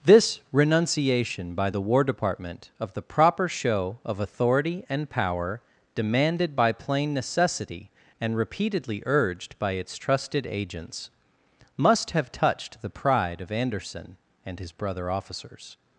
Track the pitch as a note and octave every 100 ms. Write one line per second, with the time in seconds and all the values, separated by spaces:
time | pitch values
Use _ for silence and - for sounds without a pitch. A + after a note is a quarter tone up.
0 | C#3+ A3 - - _ C3 D3 D#3+ E3+ -
1 | C3+ B2 A#2 - F2 F2 G2 G2+ G2 B2+
2 | C#3 - G2+ F2+ F2 E2+ - _ G2 -
3 | - - D#3+ E3+ F3+ - B2 G#2 F#2 A2+
4 | - G2+ G#2 - A#2+ C3 D3+ F3+ - C#3
5 | D3+ B2 F#2+ F2 F2 A2 _ _ _ -
6 | G#2+ A#2+ D3+ E3+ F3 C3+ A#2 A2+ - C#3
7 | D3 C#3+ - - F3 - G#2+ F2 G2 _
8 | _ _ A2+ A2+ A2 - G#3+ G3 B2+ G2+
9 | - D3 G#2 F2+ - - G2+ F#2+ F#2 -
10 | - C3+ - D3 G2+ G2+ G2 F2 E2+ -
11 | - _ _ _ _ _ - - D#3+ A3+
12 | - E3 C3 - D3 - - - G2+ -
13 | C#3 B2+ F2 F2 F2+ A2 B2+ G2+ - F2
14 | F2+ F#2 _ _ F#2+ F2+ F2+ - G2+ F2+
15 | F2+ F#2+ - F2+ - - - - _